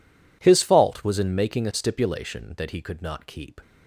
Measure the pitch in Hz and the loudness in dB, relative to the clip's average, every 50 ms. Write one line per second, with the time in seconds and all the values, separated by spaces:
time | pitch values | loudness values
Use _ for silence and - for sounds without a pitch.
0 | _ _ _ _ _ _ _ _ - 180 185 180 - - 196 160 113 - - - | _ _ _ _ _ _ _ _ 6 6 6 6 4 4 6 6 6 4 0 -4
1 | - 104 98 98 98 92 92 95 104 107 - 123 113 107 - - - 120 101 - | -4 -2 -2 0 -2 -2 0 0 -2 -2 -2 -4 -4 -4 -6 -4 -4 -4 -2 -2
2 | 123 95 78 - - - - 62 57 53 82 - 80 78 - 87 - - 82 78 | -4 -4 -4 -6 -8 -12 -12 -12 -14 -14 -10 -10 -8 -8 -8 -10 -10 -10 -12 -10
3 | 85 80 78 - _ - - - 76 - - - _ _ _ _ _ | -10 -10 -10 -12 _ -16 -16 -14 -16 -14 -18 -20 _ _ _ _ _